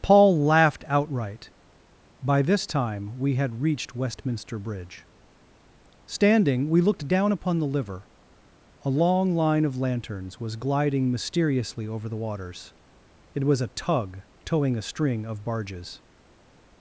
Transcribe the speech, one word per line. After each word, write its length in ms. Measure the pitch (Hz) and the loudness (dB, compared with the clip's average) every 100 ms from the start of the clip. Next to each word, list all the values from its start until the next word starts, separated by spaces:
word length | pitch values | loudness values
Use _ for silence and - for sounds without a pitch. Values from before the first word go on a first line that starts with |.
Paul 380 | - 202 202 165 | 8 8 8 6
laughed 440 | 147 156 160 - - | 4 6 4 2 -2
outright. 640 | 143 151 131 104 107 - _ _ _ _ _ _ _ | 0 0 -4 -6 -10 -18 _ _ _ _ _ _ _
By 180 | 131 139 | 0 2
this 240 | 139 202 | 4 0
time 540 | - 147 120 104 101 127 | 0 -2 -2 -4 -8 -2
we 160 | 139 | 0
had 260 | 127 135 113 | 0 -2 0
reached 340 | 151 143 - | -2 -2 -6
Westminster 640 | 120 127 - 131 117 - 110 | -6 -6 -4 -4 -6 -6 -8
Bridge. 480 | 101 101 90 - - _ _ _ _ _ _ _ - _ - | -6 -8 -10 -18 -20 _ _ _ _ _ _ _ -20 _ -16
Standing, 640 | - 202 226 156 127 147 | 2 4 6 4 2 2
we 120 | 170 | 4
looked 260 | 180 208 143 | 4 0 -2
down 240 | 185 208 | 0 0
upon 280 | 202 180 170 | -2 -2 -2
the 80 | 147 | 0
liver. 400 | 139 104 95 - _ _ _ _ _ _ _ | -2 -4 -10 -14 _ _ _ _ _ _ _
A 60 | 139 | -2
long 460 | 135 170 185 190 | 2 2 2 2
line 280 | 165 160 156 | 2 2 2
of 140 | 151 127 | 0 0
lanterns 640 | 131 123 - 101 92 - | -2 -2 -6 -10 -10 -8
was 160 | 117 | -8
gliding 560 | 110 131 139 147 135 131 | -4 -2 0 0 2 0
mysteriously 760 | 123 - 175 160 131 113 - 110 | 0 -2 0 2 0 -2 -8 -8
over 220 | 110 110 | -6 -6
the 80 | 110 | -6
waters; 560 | 110 104 90 87 - _ _ _ _ _ _ | -6 -8 -10 -14 -18 _ _ _ _ _ _
it 80 | 143 | -2
was 180 | 135 131 | 0 2
a 60 | 123 | 0
tug 560 | - - 147 98 95 - _ | -6 -2 -2 -2 -12 -18 _
towing 320 | - 165 143 | -2 0 0
a 60 | 117 | -2
string 420 | - - 147 117 | -6 -2 -2 -2
of 200 | 110 104 | -6 -8
barges. 580 | 104 113 101 92 85 - _ _ _ _ _ _ _ _ | -6 -6 -6 -10 -12 -18 _ _ _ _ _ _ _ _